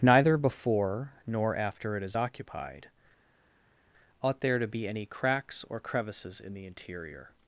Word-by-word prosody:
Neither 135 +6 +10
before 120 -3 +1 0.2
nor 110 -1 +1
after 105 0 -2
it 100 - -2
is 95 +3 -2
occupied, 125 +4 -4 1.4
ought 135 0 +1
there 125 -2 +4
to 115 - 0
be 110 0 -4
any 105 +1 -4
cracks 130 +5 0
or 115 -1 -6
crevices 105 -7 -3
in 95 - -11
the 95 -1 -11
interior. 85 -7 -12
110 Hz, 145 wpm, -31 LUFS, 100-130 Hz, 1.4 s, Neither